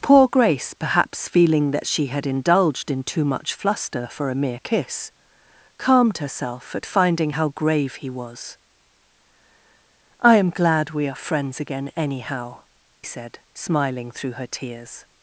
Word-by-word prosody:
Poor 275 -1 +8
Grace, 240 - +2
perhaps - - 0
feeling 160 -4 +4
that 145 - -3
she 150 - 0
had 140 +2 -5
indulged 150 +4 +2
in 130 -2 -2
too 155 +3 -1
much 140 -2 -2
fluster 155 -11 -3
for 140 +2 -5
a - - -4
mere 130 -3 -2
kiss, 445 - -3 0.7
calmed 250 -4 +4
herself 125 -4 -7
at - - -6
finding 175 -5 +2
how 150 +1 -1
grave 150 -2 -1
he 135 - -9
was. 125 -2 -10 1.6
"I 235 -2 +9
am 190 -4 +3
glad 160 -4 +1
we 150 -2 -2
are 135 - -9
friends 140 -5 -2
again 140 -1 -6
anyhow," 130 -4 -5 0.4
said, 120 -1 -11 0.2
smiling 130 -7 -2
through 130 0 -7
her 125 0 -9
tears. 120 -2 -10
145 Hz, 145 wpm, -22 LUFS, 130-170 Hz, 1.6 s, I